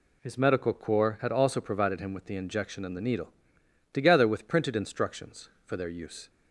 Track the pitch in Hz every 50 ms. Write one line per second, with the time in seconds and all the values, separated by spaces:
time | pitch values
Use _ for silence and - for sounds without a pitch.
0 | _ _ _ _ _ 127 - 123 131 139 135 127 - 117 104 - - - 110 107
1 | 107 110 107 - - 123 113 127 135 131 - 127 - - 104 98 104 98 95 85
2 | 98 98 95 92 _ - 104 95 92 87 - 107 98 - - - 98 90 87 90
3 | 104 123 123 90 78 - _ _ _ _ _ _ _ _ _ _ _ _ - 139
4 | 135 165 175 147 120 107 107 - - - - 165 151 143 113 107 95 - - -
5 | 110 95 - - - - - - - - _ _ _ _ 110 90 90 85 85 85
6 | 82 76 - - - _ _ _ _ _